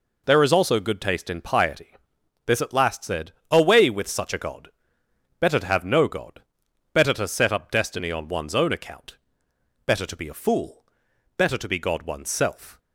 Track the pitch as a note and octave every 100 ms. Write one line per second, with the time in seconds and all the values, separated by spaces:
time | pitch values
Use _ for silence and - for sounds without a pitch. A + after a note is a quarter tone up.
0 | _ _ - D3+ C#3+ E3+ F3 A2+ F#2+ G2+
1 | G2+ F2 - F2 - B2 E2+ - - _
2 | _ _ _ _ - A#2+ C3 C3 B2+ -
3 | - F2 D#2 _ _ E3 D#3+ A#3 E3 G2+
4 | F#2+ - F#2+ F#2 D#2+ C2 - _ _ _
5 | _ _ _ _ E3 C#3+ F#2 F#2 F2+ D3
6 | D3 D2 A1+ - _ _ _ _ _ D#3+
7 | C#3 A2+ G2+ - A2+ G#2 - A2 G#2+ G#2+
8 | F2 E2 D2+ F2 D2+ G#2 E3 G2 - D#2+
9 | - _ _ _ _ _ _ _ - G#2+
10 | F2+ - D#2 D2 - A#3 D#2 - _ _
11 | _ _ _ - F#3 B2+ G2 F#2 F#2 D#2+
12 | D#2+ D2 C#2 - A#2+ - - - _